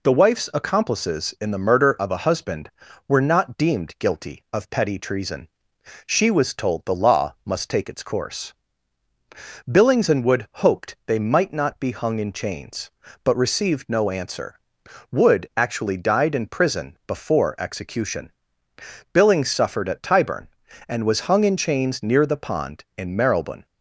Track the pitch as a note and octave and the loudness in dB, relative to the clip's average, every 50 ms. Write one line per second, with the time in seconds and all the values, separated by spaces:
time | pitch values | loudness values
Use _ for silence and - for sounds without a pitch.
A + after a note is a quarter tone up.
0 | _ C#3 C3 C3+ F#3 A3 A#3+ - - - - D3 - - - G3+ A3 - A#2 - | _ 4 6 6 6 6 4 0 -8 -4 -4 -4 -4 0 -2 -2 0 0 -4 -4
1 | - F#2 D#2+ D#2 - - - _ G#2 G#2+ G#2 F#2+ F#2+ G#2+ A#2+ B2 C#3+ C#3 B2 - | -2 -4 -4 -4 -6 -8 -8 _ -6 -4 -4 -2 2 4 4 6 4 2 2 0
2 | G2 F#2+ F#2 F2 - D#3+ E3+ - - - E2+ D#2 D2 - _ _ - - - - | -4 -4 -4 -2 0 0 0 0 -2 -8 -8 -8 -10 -16 _ _ -20 -20 -20 -20
3 | _ - C#3 C3+ C3+ D3 E3 F3 - - A#2+ - D3 E3+ D#3 G2 E2 D#2 - _ | _ 2 2 2 4 4 2 2 0 -2 -4 -2 0 0 0 -2 -4 -8 -10 _
4 | - G2+ F2 - - D2+ C#2 - _ _ - A2 G2+ _ - C3 A2 G2+ G2 F#2 | -2 -2 -2 -2 -8 -14 -14 -14 _ _ -8 -8 -8 _ -2 -2 -2 -2 -4 -8
5 | - - G2+ G2 F#2+ - F2 C2+ - _ _ _ _ _ _ _ _ - - - | -6 -6 -6 -6 -4 -6 -8 -10 -12 _ _ _ _ _ _ _ _ -20 -20 -20
6 | _ - - - G#3+ A#3 G#3+ E3 B2+ - - - - G2 E2+ D#2 _ - F#2 F2+ | _ -4 0 2 2 4 4 4 2 2 -2 -2 -2 -2 -2 -2 _ -4 -2 2
7 | G2 A#2+ A2+ C#2+ C#2+ D2 - _ _ - F#2+ F2+ - _ - G#2+ - - - - | 4 4 4 4 2 -2 -6 _ _ -6 -4 -4 -4 _ -2 -4 -4 -4 -14 -14
8 | - - - G2 - - - - - - _ _ _ _ _ _ _ _ _ _ | -10 -6 -6 -6 -6 -6 -10 -12 -14 -14 _ _ _ _ _ _ _ _ _ _
9 | _ _ _ _ _ _ - - - - - - _ - A#2 F3+ A3+ C4 C4 A#3+ | _ _ _ _ _ _ -20 -20 -20 -20 -20 -14 _ 2 6 6 6 6 4 2
10 | F#3 - D3+ C3+ A#2+ B2 B2+ A#2+ A2+ _ _ - - F3 G#2 - - - - _ | 2 2 2 2 4 2 2 2 0 _ _ 2 4 4 4 2 -6 -20 -20 _
11 | _ - A2+ A2 G#2 A2 C3 E3 F#3+ - - D3+ C#3+ C#3+ - _ C#3 B2+ A#2+ - | _ -2 -2 0 2 2 2 2 2 0 -4 -4 -4 -4 -4 _ -6 -6 -4 -2
12 | - A2+ A2+ A2 G#2+ G#2 G2 - - G#2 F2+ C#2+ C2 - - - - - _ _ | -4 -2 -2 -2 -4 -6 -6 -6 -6 -6 -6 -8 -12 -14 -14 -16 -16 -16 _ _
13 | _ - - _ _ B2+ A#2+ B2 B2+ A#2+ - - G#3 F#3+ D#3 B2+ - - A#2 A2+ | _ -20 -20 _ _ 0 2 2 0 0 0 -2 0 -2 -2 -2 -4 -4 -2 0
14 | G#2+ G2 F#2+ F#2 F2+ - - - C#2+ - _ _ _ _ _ _ _ - - - | 0 0 -2 -4 -8 -8 -10 -12 -12 -12 _ _ _ _ _ _ _ -20 -20 -20
15 | - _ - C3 A3+ A3 B2 F#2 - - _ - A#2+ A#2+ - - A#2 G2+ F#2+ F#2 | -16 _ 0 4 4 4 4 4 0 -4 _ -2 -2 -2 -2 -4 -4 -4 -4 -2
16 | F2 A2 G#2+ A#2+ D3 D#3+ C#3+ B2+ A2 - - - - E2 - F2+ C#2 C2+ - _ | 0 0 2 2 2 0 0 -4 -4 -6 -8 -8 -6 -6 -6 -6 -8 -10 -16 _
17 | _ - G2 - - - D#3+ D3 G2+ D2+ - - F#2 F2 - - G2+ - - A#2+ | _ -10 -10 -10 -2 0 0 2 2 0 -2 -6 -10 -8 -8 -12 -14 -8 -6 -6
18 | G#2+ - - D2+ - - _ _ _ _ _ _ _ _ _ - - - - - | -6 -4 -8 -10 -12 -12 _ _ _ _ _ _ _ _ _ -20 -20 -20 -20 -20
19 | _ _ _ E3+ G3+ G#3+ G3 D#3 C3 - - - A#2 G2+ - A2 G2 F#2 F2 - | _ _ _ 6 6 6 6 4 2 -2 0 0 0 0 0 -4 -4 -4 -6 -6
20 | - - F#3 F#3+ D#3 - C2+ - - - _ _ _ _ - - - - A#2+ A#2 | -2 2 2 2 2 2 -4 -10 -12 -20 _ _ _ _ -20 -20 -10 -8 -6 -2
21 | A2 A2 A2 - - - F#3 G#3 G#3+ G3+ G3 F3 - - C#3+ C3+ C3 C3 B2+ - | 0 0 0 0 2 2 2 4 4 2 2 0 -2 -2 0 0 0 -2 -2 -4
22 | - G#2+ A#2+ C#3 D3+ C#3+ D3 C#3 - - G#2 D#2 C#2 C2+ D#2 - - _ _ - | -2 2 2 2 4 2 0 -4 -4 -6 -4 -4 -6 -8 -12 -16 -20 _ _ -10
23 | F#2+ F2+ F#2 G2+ B2 C3 G#2+ E2+ D2+ D2+ A#1 - - _ _ _ | -8 -6 -2 0 2 2 2 0 0 -4 -10 -12 -16 _ _ _